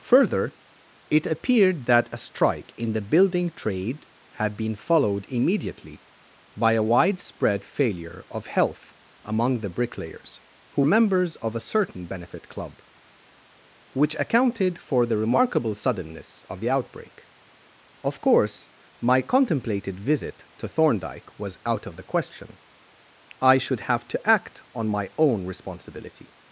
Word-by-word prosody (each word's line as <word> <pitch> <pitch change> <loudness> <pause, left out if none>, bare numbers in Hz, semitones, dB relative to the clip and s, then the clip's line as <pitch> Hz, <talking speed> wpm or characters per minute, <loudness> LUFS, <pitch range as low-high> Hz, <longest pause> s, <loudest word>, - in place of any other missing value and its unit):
Further, 245 - +4 0.5
it 155 0 +3
appeared 185 - +3
that 120 0 +4
a - - -7
strike - - -1
in 115 -1 -3
the 110 - -1
building 175 - +3
trade 110 +4 -5 0.2
had 105 -2 -3
been 110 -1 -3
followed 105 - +1
immediately 135 - -2 0.5
by 115 +1 +4
a 110 -1 +2
widespread 120 - +2
failure 100 - -3
of - - -7
health - - -1 0.3
among 115 +4 0
the 105 -2 -5
bricklayers 115 -4 -6 0.3
who - - +1
members 185 -1 +3
of 115 0 -5
a - - -2
certain 180 - -2
benefit 90 -1 -10
club; - - -10 1.1
which 150 +3 +2
accounted 230 -7 +2
for 125 -4 +1
the 115 -2 0
remarkable 115 - +2
suddenness 95 -8 -5
of 95 0 -8
the 115 +3 -1
outbreak. 135 -1 -4 0.8
Of - - -3
course, - - +2 0.3
my 130 +2 +4
contemplated 115 - 0
visit 145 +8 -2
to - - -6
Thorndyke 155 - -1
was - - -7
out - - -2
of - - -10
the - - -13
question. - - -5 0.8
I 130 0 +7
should 130 -4 -2
have 120 +1 -1
to 220 - -3
act 220 -4 +2
on 115 -2 -3
my 105 -2 -2
own 120 -12 +3
responsibility. 95 - -11
120 Hz, 135 wpm, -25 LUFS, 105-165 Hz, 1.1 s, I